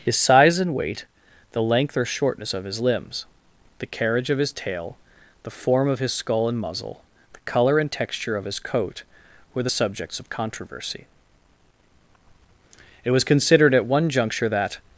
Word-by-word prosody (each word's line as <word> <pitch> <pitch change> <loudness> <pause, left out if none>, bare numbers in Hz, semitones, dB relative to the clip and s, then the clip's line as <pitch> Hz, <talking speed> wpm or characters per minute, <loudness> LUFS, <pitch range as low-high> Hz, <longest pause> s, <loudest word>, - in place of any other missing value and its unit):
His - - +1
size 140 +6 +8
and 185 -4 -1
weight, - - -5 0.5
the 115 - -1
length 120 +5 +1
or 125 - 0
shortness 120 -6 -2
of 95 0 -8
his 100 +3 -6
limbs, 120 -4 -2 0.5
the - - -7
carriage 120 +4 -2
of 140 - 0
his 145 0 0
tail, 85 -11 -8 0.5
the - - -11
form 130 +2 +1
of 135 -3 -1
his 130 -2 -1
skull 115 +1 0
and 120 - -3
muzzle, 110 - -7 0.3
the - - -11
colour 125 +5 +3
and 155 -2 0
texture 115 - -4
of 100 -1 -6
his 100 - -5
coat - - -4 0.5
were 125 - -3
the 125 - +1
subjects 100 -5 -1
of - - -19
controversy. - - -8 2.0
It 120 - -1
was 130 0 +4
considered 150 -1 +6
at 125 - +3
one 145 +5 +2
juncture 120 -4 0
that 105 -2 -2
125 Hz, 170 wpm, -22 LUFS, 115-140 Hz, 2.0 s, size